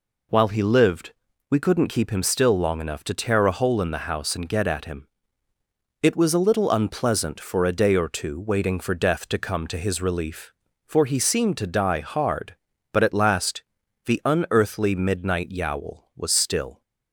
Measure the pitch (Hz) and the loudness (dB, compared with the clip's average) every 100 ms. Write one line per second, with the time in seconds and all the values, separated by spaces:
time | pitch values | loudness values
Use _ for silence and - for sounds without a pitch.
0 | _ _ _ 110 110 107 101 123 110 80 | _ _ _ 2 2 2 4 6 6 4
1 | - _ _ _ _ 143 185 170 117 - | -12 _ _ _ _ 0 2 2 0 0
2 | 107 95 90 - 127 95 82 80 78 73 | -2 -2 -2 2 2 4 0 -2 -6 -8
3 | - 98 - 110 101 90 127 117 87 76 | -8 -6 0 2 2 2 0 0 -2 -4
4 | - 78 73 - 85 107 98 76 - 71 | -6 -6 -6 -6 -4 -2 -2 -4 -6 -14
5 | 69 _ _ _ _ _ _ _ _ _ | -16 _ _ _ _ _ _ _ _ _
6 | 156 - 165 175 185 220 202 110 104 - | 0 2 2 4 2 2 2 2 0 0
7 | 123 107 82 73 - 95 90 90 101 95 | 0 2 -2 -8 -4 0 0 2 4 4
8 | 82 - 80 73 107 98 95 92 - 87 | 2 -4 -8 -8 -2 0 0 -2 -4 0
9 | 95 85 - 98 - 90 80 87 98 85 | 0 0 -4 -6 -4 -6 -4 -4 -4 -2
10 | 90 87 80 - - _ _ _ _ 156 | -2 -2 -6 -10 -20 _ _ _ _ 0
11 | 135 131 - 233 226 170 95 104 95 80 | 2 0 0 0 0 -2 -2 0 0 0
12 | - 151 135 76 - - _ _ _ 110 | -2 -2 -2 -2 -8 -18 _ _ _ 2
13 | - 101 107 92 - - _ _ _ _ | 2 4 2 2 -2 -6 _ _ _ _
14 | - 120 135 160 - 113 104 - 104 92 | -4 -2 0 0 2 2 2 0 -2 0
15 | 92 92 95 87 82 90 80 73 80 - | 0 0 -2 -2 -4 -6 -4 -6 -10 -16
16 | _ - 82 - - 85 64 67 _ _ | _ -10 -2 -2 0 -2 -4 -12 _ _
17 | _ | _